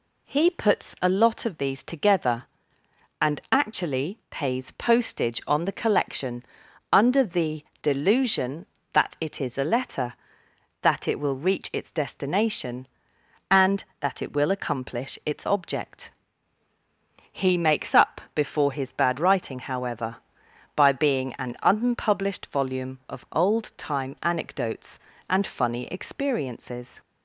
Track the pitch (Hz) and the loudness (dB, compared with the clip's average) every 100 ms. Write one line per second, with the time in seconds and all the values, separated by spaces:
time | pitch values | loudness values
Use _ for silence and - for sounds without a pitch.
0 | _ _ _ 277 339 - 208 - - - | _ _ _ 2 2 4 2 2 -2 0
1 | 180 190 226 220 226 165 139 135 - - | 0 4 2 2 -6 -2 -4 -4 -8 0
2 | 202 190 127 120 - _ _ _ _ _ | 2 4 2 -2 -6 _ _ _ _ _
3 | _ _ 151 147 _ 269 285 - 165 131 | _ _ -2 -2 _ 0 0 -4 -2 -2
4 | 151 220 _ - 135 127 - - - 233 | -4 -8 _ -4 -2 -2 -6 -6 2 2
5 | 233 - 120 - - 147 175 - 226 196 | 2 -2 -2 -2 -2 0 0 -2 2 2
6 | - - 127 120 _ - - - _ 185 | 2 -4 -4 -6 _ -20 -20 -20 _ 4
7 | 240 262 214 180 160 151 _ _ 147 139 | 6 4 2 0 0 -4 _ _ 0 2
8 | 160 247 254 - 127 151 - _ _ 151 | 2 2 2 0 -2 -6 -12 _ _ 2
9 | - - 156 - 131 - 147 233 254 - | 2 -4 -6 -4 -4 -2 0 0 -2 -4
10 | 120 - _ _ _ _ _ _ - 143 | -4 -6 _ _ _ _ _ _ 0 2
11 | - 117 143 135 165 196 - 139 - - | -4 -2 -2 -2 -2 -2 -2 -6 -6 -4
12 | 139 - 139 185 220 - 127 123 131 _ | -4 -4 -2 0 0 -2 -6 -8 -12 _
13 | _ _ _ _ _ 190 190 196 - _ | _ _ _ _ _ 4 4 2 -4 _
14 | 139 - 127 143 151 196 - 139 123 123 | -6 -4 -4 0 0 0 -2 -4 -4 -8
15 | 135 - - 147 - 196 - 131 - - | -6 -6 -6 -6 -2 -2 -2 -6 -6 -14
16 | - _ _ _ _ _ _ _ _ _ | -18 _ _ _ _ _ _ _ _ _
17 | _ _ _ - 185 180 165 151 - 247 | _ _ _ -2 0 2 2 2 4 4
18 | - - - - 147 151 143 131 131 - | 4 -2 -6 -2 0 2 0 0 -6 0
19 | 131 127 175 196 - - - 127 123 117 | 0 2 2 2 0 -10 -6 -4 -4 -4
20 | 113 113 _ _ _ - _ - 143 135 | -6 -6 _ _ _ -20 _ 4 4 4
21 | 147 135 131 - 127 120 160 214 240 233 | 2 2 -2 -4 -6 0 2 2 0 0
22 | - 190 196 190 - 143 135 131 131 131 | 0 2 0 -4 -4 -2 -2 -2 -6 -10
23 | - 131 - - 190 220 - - - 143 | -12 -12 -4 0 2 2 -2 -12 -4 -2
24 | 135 143 170 170 - - 117 - - - | -2 -4 -2 -2 -4 -4 -4 -4 -10 -16
25 | - - - 190 202 - 120 120 123 - | -20 -20 -2 -2 -2 0 0 0 -6 -8
26 | - - 285 226 131 120 - 123 123 - | -8 -4 -2 -2 -4 -6 -8 -8 -8 -16
27 | _ _ | _ _